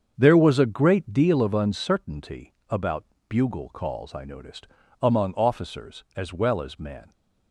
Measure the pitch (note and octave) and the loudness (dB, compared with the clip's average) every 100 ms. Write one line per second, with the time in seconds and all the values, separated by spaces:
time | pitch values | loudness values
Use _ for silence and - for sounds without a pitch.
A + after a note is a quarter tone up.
0 | _ - C3+ E3 D#3 C3 B2+ G2+ D3+ G3 | _ 4 6 8 6 4 0 2 2 2
1 | - G#2 E3+ D3+ G#2+ G#2+ G#2 G2 - F#3+ | 0 0 2 2 0 0 0 -2 -2 -4
2 | - D2 - B1+ B1 _ _ G#2+ F2+ D#2 | -4 -12 -12 -16 -16 _ _ -4 -4 -6
3 | _ _ _ A2 C3 E2+ - - D#2+ A#1+ | _ _ _ -2 -2 -4 -12 -8 -8 -8
4 | - C#2 C#2 C#2 - - - _ _ _ | -12 -14 -12 -14 -16 -18 -20 _ _ _
5 | B2 A2+ G2 G2 A#2 - - - - - | 2 2 0 0 0 0 -10 -12 -16 -20
6 | _ - F#2 F2+ A#2 G2+ C2+ - D2 C2+ | _ -12 -10 -2 -2 -2 -6 -10 -14 -14
7 | - _ _ _ _ | -20 _ _ _ _